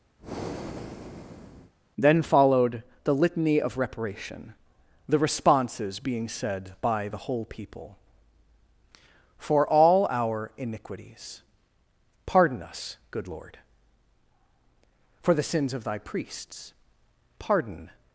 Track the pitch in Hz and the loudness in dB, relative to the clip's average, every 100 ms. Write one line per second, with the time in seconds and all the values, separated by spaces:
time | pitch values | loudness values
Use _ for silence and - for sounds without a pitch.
0 | _ _ - - - - - - - - | _ _ -14 -10 -10 -10 -10 -12 -14 -14
1 | - - - - - - - _ _ - | -16 -16 -18 -20 -20 -20 -20 _ _ 4
2 | 139 160 151 147 139 131 123 117 - _ | 6 6 6 6 8 6 4 0 -14 _
3 | - 139 170 165 160 151 127 123 127 - | 0 2 2 2 2 2 0 -4 -6 -4
4 | 113 95 - - 117 - _ _ _ _ | -8 -6 -12 -14 -16 -20 _ _ _ _
5 | - 147 143 - 180 143 123 - 101 95 | -2 0 0 2 4 4 2 -6 -8 -6
6 | 135 117 113 - 113 98 95 - 120 107 | -6 -4 -6 -6 -4 -6 -8 -4 -2 -2
7 | 101 101 - 123 110 - 104 - 80 98 | -4 -8 -6 -6 -6 -12 -12 -14 -16 -20
8 | _ _ _ _ _ _ _ _ _ - | _ _ _ _ _ _ _ _ _ -20
9 | _ _ _ _ - 147 147 151 160 190 | _ _ _ _ 0 2 4 6 8 6
10 | 202 123 117 110 110 - 123 110 - 98 | 2 0 -2 -2 -8 -8 -8 -8 -10 -12
11 | 104 113 - - _ _ _ _ _ _ | -14 -18 -18 -18 _ _ _ _ _ _
12 | _ _ - 185 165 117 78 - - - | _ _ 2 4 4 2 -10 -14 -14 -16
13 | _ 117 95 78 101 - _ _ _ _ | _ -10 -8 -12 -14 -20 _ _ _ _
14 | _ _ _ _ _ _ _ _ _ _ | _ _ _ _ _ _ _ _ _ _
15 | _ _ - 151 - 165 135 127 110 104 | _ _ 0 0 0 -2 -2 -4 -6 -8
16 | - 196 - - - - - _ _ _ | -6 -8 -8 -14 -16 -18 -20 _ _ _
17 | _ _ _ _ - 196 117 82 82 _ | _ _ _ _ 0 0 0 -12 -14 _
18 | _ | _